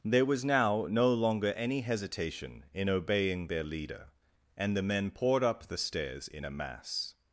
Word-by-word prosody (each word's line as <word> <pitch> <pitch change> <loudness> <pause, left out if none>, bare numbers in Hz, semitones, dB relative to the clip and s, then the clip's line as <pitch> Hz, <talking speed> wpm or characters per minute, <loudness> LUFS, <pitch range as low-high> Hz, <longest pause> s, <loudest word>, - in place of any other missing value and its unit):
There 125 +4 +5
was 135 -2 +1
now 125 -6 +4
no 125 +3 +5
longer 110 -3 +2
any 125 +4 -1
hesitation 100 - -5
in 95 +1 -1
obeying 95 -1 +1
their 80 -1 -1
leader, 75 0 -8 0.5
and 100 +1 0
the 100 - +1
men 100 0 0
poured 130 +1 +2
up 115 -2 +1
the - - -7
stairs - - -3
in 75 -2 -10
a 70 - -6
mass. 70 -3 -5
100 Hz, 170 wpm, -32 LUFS, 90-120 Hz, 0.5 s, There